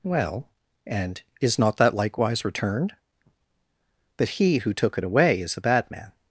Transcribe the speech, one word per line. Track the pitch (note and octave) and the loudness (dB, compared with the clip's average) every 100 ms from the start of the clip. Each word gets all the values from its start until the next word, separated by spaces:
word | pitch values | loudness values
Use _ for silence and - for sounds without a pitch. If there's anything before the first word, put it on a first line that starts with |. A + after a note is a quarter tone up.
Well, | F#3 F3 E2+ G2+ - _ _ _ | 0 -2 -2 -6 -10 _ _ _
and | - G#2 F#2 F#2 _ _ | -6 -4 -4 -8 _ _
is | B2+ - | 0 2
not | G#2+ - | 2 4
that | A#2 | 2
likewise | G2+ G#2 - A2+ A#2 | 4 -4 -2 -2 -2
returned? | G2+ - G#2 G#2+ F#3+ - _ _ _ _ _ _ _ _ _ _ _ - | -6 -4 -2 -2 -4 -6 _ _ _ _ _ _ _ _ _ _ _ -4
"But | C3+ | -4
he | - F#3+ C#3+ | 2 2 2
who | G#2+ | 0
took | G#2 G#2+ - | 0 0 0
it | |
away | F2+ A2+ E3+ F#2 | 0 4 4 2
is | F2 | -4
the | - | -4
bad | A#2 B2 - | 0 0 0
man." | - G#2 _ _ | -14 -16 _ _